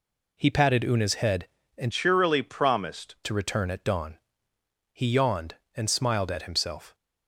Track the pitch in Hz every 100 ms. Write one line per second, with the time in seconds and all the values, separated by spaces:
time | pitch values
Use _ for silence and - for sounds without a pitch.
0 | _ _ _ _ 147 147 143 123 117 120
1 | 101 - 113 95 - _ _ - 120 -
2 | 185 185 175 147 120 - 139 117 87 -
3 | - - - 104 - 110 92 92 - 92
4 | 76 80 _ _ _ _ _ _ _ -
5 | 123 123 135 95 82 - _ - 110 -
6 | 123 110 92 85 - 85 87 76 - _
7 | _ _